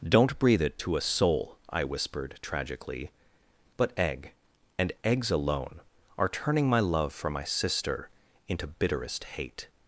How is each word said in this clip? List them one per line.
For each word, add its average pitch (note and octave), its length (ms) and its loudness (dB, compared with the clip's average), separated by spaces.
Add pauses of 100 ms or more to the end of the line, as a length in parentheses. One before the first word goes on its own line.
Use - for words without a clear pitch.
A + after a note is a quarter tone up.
"Don't A2+ 320 6
breathe A#2 220 6
it D2 180 0
to D#2+ 180 -2
a C#2+ 40 0
soul," - 580 0 (100)
I D#2+ 140 -2
whispered, C#2 580 -6
tragically, C2+ 680 -8 (680)
"but - 200 0
egg, C#2+ 360 -2 (440)
and F#2 160 0 (100)
eggs A#2+ 280 2
alone, C#2+ 500 0 (360)
are F#2+ 120 2
turning D3 400 0
my A#2+ 100 4
love D#2+ 340 2
for - 160 -4
my C#2+ 140 -4
sister - 680 -4 (380)
into E2+ 200 -2
bitterest D2 580 -4
hate. - 440 -10 (180)